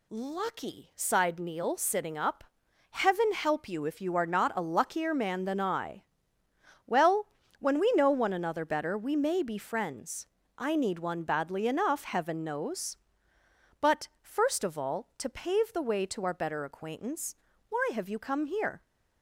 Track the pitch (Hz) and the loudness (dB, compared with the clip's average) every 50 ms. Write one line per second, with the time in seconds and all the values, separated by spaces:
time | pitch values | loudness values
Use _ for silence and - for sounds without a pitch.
0 | _ _ 214 220 247 277 302 359 415 466 _ - - 196 - 190 - _ _ - | _ _ -8 -8 -6 -6 -4 -4 -4 -4 _ -6 -8 -8 -10 -10 -18 _ _ -6
1 | - - 226 190 180 175 170 170 175 170 160 165 175 240 349 359 - - - 185 | -2 2 2 4 4 2 0 -2 -6 -6 -6 -4 -4 -4 -2 -2 -2 -2 0 -2
2 | 151 160 156 151 160 269 - _ - _ _ _ _ _ _ _ _ _ - - | -2 -2 -4 -2 -2 -2 -2 _ -18 _ _ _ _ _ _ _ _ _ -8 2
3 | - 381 392 392 466 440 381 - - 311 302 302 - - 180 156 147 151 - - | 2 4 4 4 2 2 2 0 2 0 0 0 -2 -8 -6 -4 -4 -4 -6 -4
4 | 190 180 175 175 170 170 175 185 220 254 - 190 170 165 165 190 262 - - 330 | -6 0 0 0 0 2 2 2 2 2 0 -2 -4 2 2 2 2 2 -2 -4
5 | 320 320 320 277 220 190 180 185 185 190 196 196 196 190 170 139 104 78 - 196 | -2 0 0 0 0 0 -2 -2 -2 -2 -2 0 0 0 0 -2 -2 -6 -10 -16
6 | _ _ _ _ _ _ _ _ _ _ _ _ _ - - _ _ - 226 254 | _ _ _ _ _ _ _ _ _ _ _ _ _ -20 -20 _ _ 2 4 6
7 | 311 349 392 427 415 _ _ _ _ _ _ _ - 277 285 294 381 480 508 330 | 8 8 6 4 0 _ _ _ _ _ _ _ 0 2 2 4 4 4 6 6
8 | 285 277 285 254 233 208 190 175 170 165 160 170 160 - 156 151 151 160 196 214 | 6 6 6 4 2 0 0 0 -2 -2 -2 -4 -4 -2 -2 0 0 -2 -4 -2
9 | 202 269 302 302 277 302 339 381 330 233 214 202 - - - 220 214 165 135 110 | -2 -2 0 2 2 2 2 0 0 -2 -6 -8 -8 -4 -4 -2 -2 -4 -6 -10
10 | - - - - - _ _ _ _ _ _ - 233 285 320 311 269 202 175 170 | -12 -12 -12 -12 -12 _ _ _ _ _ _ -6 -2 0 2 2 2 2 0 0
11 | 165 170 170 170 165 165 156 151 165 165 185 190 214 240 262 320 415 370 294 285 | -2 -2 -2 -2 0 2 2 2 2 -2 -2 0 0 0 2 2 2 2 0 -2
12 | - - - 185 165 170 160 160 160 160 147 143 165 247 370 - - - - _ | -4 -2 -2 -2 -2 -2 -4 -4 -4 -4 -4 -4 -4 -6 -6 -6 -8 -10 -10 _
13 | _ _ _ _ _ _ _ _ _ _ _ _ _ _ _ _ - 294 302 294 | _ _ _ _ _ _ _ _ _ _ _ _ _ _ _ _ 4 4 4 4
14 | - - _ _ _ - - - 427 539 - - - 180 156 151 135 135 147 190 | 0 -18 _ _ _ -6 2 2 4 4 4 0 -2 -2 -2 -2 -2 0 -2 -2
15 | 247 _ _ - - 247 _ - - 349 370 427 453 - - 349 294 233 214 196 | -4 _ _ -8 -8 -8 _ -6 -4 2 2 2 2 2 0 -2 0 0 0 0
16 | 190 190 - - 185 180 175 _ 165 156 156 151 147 139 - - - 160 160 - | 0 -2 -4 -2 -2 -2 -2 _ -2 -2 -2 -4 -6 -6 -8 -10 -10 -10 -10 -8
17 | - 233 311 - - - - _ _ _ _ _ _ _ 427 480 523 494 269 220 | -6 -8 -6 -6 -8 -10 -10 _ _ _ _ _ _ _ -2 0 0 0 0 -2
18 | 185 185 214 220 - - 269 294 302 277 349 440 403 151 - - _ _ _ _ | -4 -4 -6 -8 -4 -2 -2 -2 -2 -2 -2 -2 -2 -2 -4 -8 _ _ _ _
19 | _ _ _ _ | _ _ _ _